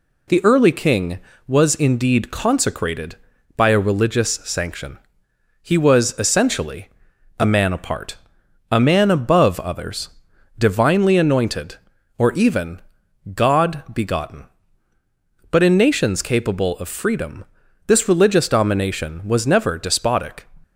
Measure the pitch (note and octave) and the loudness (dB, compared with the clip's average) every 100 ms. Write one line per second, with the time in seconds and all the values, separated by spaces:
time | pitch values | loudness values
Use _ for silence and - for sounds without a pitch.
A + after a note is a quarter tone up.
0 | _ _ _ F3 G3+ C4+ G#3+ - E3 A2 | _ _ _ 0 4 4 4 2 0 0
1 | F2 F2 - _ - C3+ D#3 - C#3 A#2+ | -2 -8 -14 _ -2 2 2 2 0 2
2 | B2+ B2 - - A3+ C4+ - - E2+ E2 | 0 0 -2 -4 -2 0 -2 -2 -6 -6
3 | D#2+ - _ _ _ - A2+ G#2+ G2+ G2+ | -10 -16 _ _ _ 0 2 4 2 0
4 | A2+ A#2+ A2 - - - F2 - C2+ - | 0 0 -2 -6 -6 -6 -8 -10 -16 -16
5 | _ _ _ _ _ _ - E3+ D3 B2+ | _ _ _ _ _ _ -2 2 6 4
6 | A2+ - G#2 F#3 B3 - D2+ C#2 - _ | 2 -4 -2 0 0 -2 -8 -10 -16 _
7 | _ _ _ - G#2 G#2 F#2+ F2+ - - | _ _ _ -4 0 2 0 -4 -8 -10
8 | - - _ _ _ _ _ A2+ B2+ F#3 | -10 -18 _ _ _ _ _ 2 2 4
9 | G3+ E3+ A#2+ F3 A#2+ E2+ F2 E2+ E2 - | 2 0 2 2 2 0 -8 -8 -10 -12
10 | - - _ _ _ - A2 G2 A#2+ F#3+ | -14 -18 _ _ _ -2 0 2 2 2
11 | F#3+ F#3 D#3+ C3 A#2 - D2+ - _ _ | 2 2 2 0 0 -6 -12 -18 _ _
12 | _ - A#2+ E3 A3+ A2 E2 E2+ - _ | _ -2 -2 2 0 0 -6 -14 -20 _
13 | _ _ G#2 F#2+ A#2+ C#3+ E3+ D3+ - A#2 | _ _ -14 0 2 2 0 -4 -10 -6
14 | G2+ E2+ D2 D2 - _ _ _ _ _ | -4 -6 -6 -14 -20 _ _ _ _ _
15 | _ _ _ _ _ E3 F3+ F3+ C4 D4 | _ _ _ _ _ 2 4 4 4 2
16 | A#2+ F#2+ - A#2 A2+ F#2+ F#2 F2 F2+ - | -2 -2 -2 -2 0 -2 -4 -4 -10 -6
17 | G#3 G#3+ D2+ D2 - _ _ _ - A3+ | -4 -4 -6 -12 -20 _ _ _ 0 2
18 | - E3+ G#3 F#3+ - A#2 G#2+ G2 F#2+ - | 2 4 4 4 2 0 2 0 -2 -6
19 | D#2 D#2+ G2 A#2 A#2 G#3 D3+ E2+ F2+ - | -10 -10 -2 -2 2 0 0 -6 -6 -2
20 | A#2 A#2+ - - - - - | -2 -2 -4 -16 -20 -20 -20